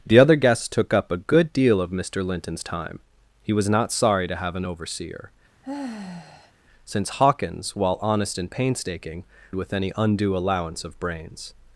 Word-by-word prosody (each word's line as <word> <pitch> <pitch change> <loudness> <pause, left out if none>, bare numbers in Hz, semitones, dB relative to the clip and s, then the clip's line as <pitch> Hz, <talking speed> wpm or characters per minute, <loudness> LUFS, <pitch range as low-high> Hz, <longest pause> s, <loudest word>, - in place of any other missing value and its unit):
The 115 +3 +9
other 160 +5 +10
guests 120 -5 +3
took - - -1
up - - +2
a 85 - -1
good 155 - +3
deal 125 -7 +5
of 90 -1 -3
Mister 95 +1 -4
Linton's 85 -3 -6
time: - - -8 0.4
he 110 - -1
was 105 -1 +1
not 105 +2 +2
sorry 100 -6 +3
to 90 +1 -5
have 90 +1 -5
an 95 0 -5
overseer, 85 -3 -9 1.6
since - - -3
Hawkins, - - +1
while 95 -2 0
honest 105 -2 -1
and 90 -1 -6
painstaking, 90 -9 -4 0.3
with 95 +2 -6
any 95 -1 -2
undue 105 -3 +1
allowance 90 -3 -3
of - - -15
brains. 85 -2 -9
95 Hz, 165 wpm, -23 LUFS, 90-110 Hz, 1.6 s, other